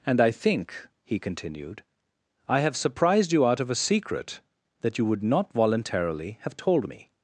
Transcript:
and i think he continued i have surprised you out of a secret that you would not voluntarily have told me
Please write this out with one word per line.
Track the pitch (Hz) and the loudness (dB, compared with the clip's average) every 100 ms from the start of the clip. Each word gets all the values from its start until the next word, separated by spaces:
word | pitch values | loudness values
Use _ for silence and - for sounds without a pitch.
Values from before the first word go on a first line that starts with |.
and | - 123 | 0 4
i | 117 | 4
think | - 208 160 85 - - _ | 4 0 0 -4 -12 -18 _
he | _ 104 | _ -4
continued | 98 87 80 76 73 107 _ _ _ _ _ _ - | -4 -6 -8 -10 -12 -14 _ _ _ _ _ _ -2
i | 139 | 0
have | 151 | 0
surprised | 123 143 - 170 208 180 | -2 -4 2 2 2 2
you | 165 | 4
out | 120 120 | 4 2
of | 123 | -2
a | |
secret | 123 - 208 - 69 - - _ _ _ _ | -2 0 -2 0 -8 -8 -16 _ _ _ _
that | 117 - | -4 0
you | |
would | 110 104 | 0 0
not | 107 151 202 | 2 0 0
voluntarily | 117 110 110 110 95 87 78 85 113 | 2 2 2 -2 -2 -2 -4 -8 -8
have | 151 - | -10 -4
told | - 170 | 0 2
me | 110 - - _ | 0 -12 -20 _